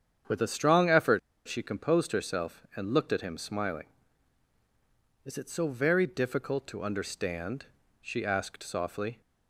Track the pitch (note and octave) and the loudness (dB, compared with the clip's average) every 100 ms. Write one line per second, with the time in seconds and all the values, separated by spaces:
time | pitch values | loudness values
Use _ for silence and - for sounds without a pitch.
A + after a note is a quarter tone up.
0 | _ _ _ G#2+ A2 - D3 E3+ F3 D#3+ | _ _ _ -2 -2 2 4 6 6 6
1 | - G#2+ _ _ - - - G#2 - E3+ | 6 2 _ _ -8 -8 -6 -6 2 2
2 | E3 G#2 - F#2 E2+ - _ - G2 C#3+ | 2 -2 -2 -4 -4 -8 _ -8 0 0
3 | - G#2 F#2+ D#2+ - G#2 G2+ D#2 - _ | 2 -2 -2 -8 -6 -4 -2 -4 -10 _
4 | _ _ _ _ _ _ _ _ _ _ | _ _ _ _ _ _ _ _ _ _
5 | _ _ C3+ C#3+ - - D#3+ A#2+ D3 F3+ | _ _ -12 -10 -8 -4 -4 2 4 4
6 | F3+ - B2+ C#3 - C#3 - G2 G2+ G2 | 2 0 0 0 -2 -4 -4 -6 -2 -2
7 | F#2 - F#2+ E2+ F2 C3+ - _ _ _ | -4 -4 -4 -2 -6 -8 -10 _ _ _
8 | - B2 G#2 G2 - - - F#2+ F2 - | -8 -4 0 0 -2 -14 -6 -4 -4 -4
9 | G#2 A#2 _ _ | -6 -6 _ _